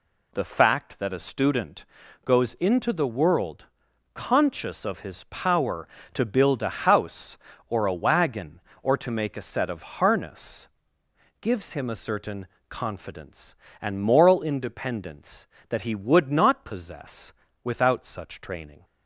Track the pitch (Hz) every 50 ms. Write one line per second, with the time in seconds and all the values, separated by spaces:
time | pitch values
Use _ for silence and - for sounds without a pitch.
0 | _ _ _ _ _ _ _ - 92 - - - 127 110 120 143 _ _ - _
1 | 98 98 92 85 - - - - 135 143 135 123 98 73 - - - _ _ -
2 | - - - _ _ - 127 123 127 113 - _ 165 196 240 254 - 240 208 160
3 | 147 123 110 123 151 180 180 127 98 82 76 - - _ _ _ _ _ _ _
4 | _ _ _ - - - 240 285 302 277 - - - 101 85 - - 107 95 -
5 | - 98 87 - - _ - - - 185 180 170 139 113 90 85 80 _ - -
6 | - - _ - 123 107 95 127 139 139 135 110 113 92 - - - 180 202 151
7 | 90 85 - - - - - _ _ - - - _ _ 117 113 107 98 92 85
8 | 92 120 147 175 175 147 107 107 85 73 73 85 _ _ - _ _ 131 139 135
9 | - 123 117 110 107 107 - 107 - - - 123 95 87 87 82 - - - -
10 | - 202 226 180 104 73 - - - - - - - _ _ _ _ _ _ _
11 | _ _ _ _ _ _ _ _ - 214 247 214 - - - 156 131 120 113 -
12 | - - 110 104 - 107 101 98 92 - _ _ _ _ - - 123 110 101 95
13 | - - 82 82 73 69 _ - - - - _ _ - - - - 104 98 98
14 | 101 107 120 147 170 185 185 - 156 156 143 135 123 117 - - - 131 120 107
15 | 87 87 76 73 - - - - - _ _ - _ _ - 110 98 117 110 101
16 | 95 113 151 175 147 131 143 156 190 240 269 - _ - 107 92 82 87 85 71
17 | - - - - - - _ _ _ _ _ _ _ 123 117 - 131 127 127 -
18 | - - - 90 82 _ - - - - 92 82 78 73 71 76 87 _ _ _
19 | _